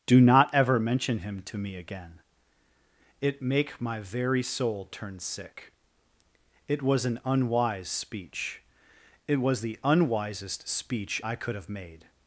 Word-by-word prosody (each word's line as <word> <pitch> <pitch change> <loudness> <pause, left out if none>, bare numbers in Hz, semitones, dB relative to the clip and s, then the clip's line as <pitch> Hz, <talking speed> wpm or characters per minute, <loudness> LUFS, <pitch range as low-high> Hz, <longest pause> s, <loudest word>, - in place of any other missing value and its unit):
Do 125 +1 +9
not 130 +3 +9
ever 130 -3 +5
mention 120 0 0
him 100 +1 -8
to 105 - -9
me 100 -1 -6
again. 90 -1 -12 1.0
It 140 0 -1
make 140 +3 0
my 115 -2 -4
very 125 +6 -1
soul 115 -6 -3
turn 100 -4 -11
sick.' - - -8 1.0
"It 145 0 -1
was 135 -2 +2
an 120 -1 -2
unwise 120 -7 +1
speech; 95 - -5 0.7
it 145 -2 +2
was 130 0 +1
the 110 -1 -6
unwisest 105 - +1
speech 110 -6 -2
I 110 +1 -4
could 120 -1 -6
have 100 -2 -12
made. 85 -5 -12
115 Hz, 140 wpm, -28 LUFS, 100-130 Hz, 1.0 s, Do